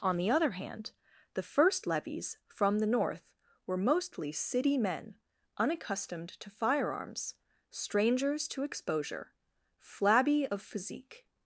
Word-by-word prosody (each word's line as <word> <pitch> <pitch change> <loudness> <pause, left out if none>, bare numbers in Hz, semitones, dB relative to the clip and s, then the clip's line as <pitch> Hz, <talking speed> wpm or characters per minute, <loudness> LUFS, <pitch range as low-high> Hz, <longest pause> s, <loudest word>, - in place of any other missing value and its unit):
On 185 -2 +2
the 180 +6 +1
other 315 +1 +4
hand, 210 +3 -8 0.4
the - - -1
first 370 +6 +4
levies - - -3
from 205 0 +2
the 215 - +2
North 240 +3 0 0.3
were 185 +5 +1
mostly 325 - 0
city 260 - +1
men, 205 -1 -2 0.4
unaccustomed 195 - -2
to 205 - -12
firearms, 230 +8 -1 0.3
strangers 255 +8 +1
to 270 - -3
exposure, 155 - -4 0.4
flabby 265 +8 +4
of 200 -6 -3
physique. 255 - -10
225 Hz, 120 wpm, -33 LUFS, 200-285 Hz, 0.4 s, other